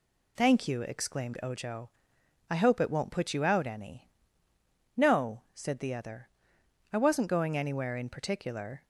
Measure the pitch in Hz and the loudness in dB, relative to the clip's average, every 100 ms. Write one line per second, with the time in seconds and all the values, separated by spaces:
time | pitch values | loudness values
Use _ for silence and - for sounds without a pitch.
0 | _ _ _ - 247 247 - 123 117 - | _ _ _ 2 6 6 4 -4 -4 -6
1 | - 143 120 120 127 123 123 113 120 _ | -6 -6 -6 -8 -8 -6 -8 -10 -12 _
2 | _ _ _ _ _ 165 233 240 160 151 | _ _ _ _ _ 4 4 4 2 0
3 | - - 170 143 156 196 131 107 98 - | -2 -4 -2 0 2 2 0 -8 -12 -18
4 | _ _ _ _ _ _ _ _ _ - | _ _ _ _ _ _ _ _ _ 4
5 | 294 185 120 113 _ - - 135 135 120 | 6 6 2 -8 _ -8 -6 -4 -4 -6
6 | 113 113 - _ _ _ _ _ _ 214 | -8 -14 -16 _ _ _ _ _ _ 2
7 | 233 - 185 175 160 151 143 139 127 123 | 2 2 2 2 2 0 0 -2 -2 -4
8 | 123 - - 202 - 113 104 131 | -6 -8 -6 -6 -4 -6 -8 -12